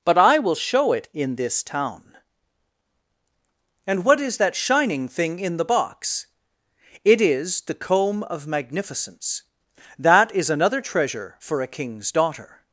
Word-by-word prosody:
But 170 0 +3
I 285 +12 +8
will 175 - 0
show 275 - +1
it 475 -1 -4
in 135 -4 -4
this 120 -1 -1
town." 135 - -7 1.7
"And 195 -2 -2
what 285 +2 +6
is 260 -6 -3
that 195 -4 +1
shining 250 - +1
thing 165 +5 -3
in 180 -4 -4
the 165 - -1
box?" 240 - -1 0.8
"It 225 +2 +6
is 175 +1 +1
the - - -7
Comb 195 +3 0
of 160 -7 -9
Magnificence. 150 +6 -4 0.5
That 180 +7 +6
is 180 -5 +1
another 180 - +1
treasure - - -4
for 150 -4 -4
a 130 - -4
King's 115 -9 -6
daughter. 160 -1 -2
175 Hz, 145 wpm, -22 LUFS, 150-210 Hz, 1.7 s, I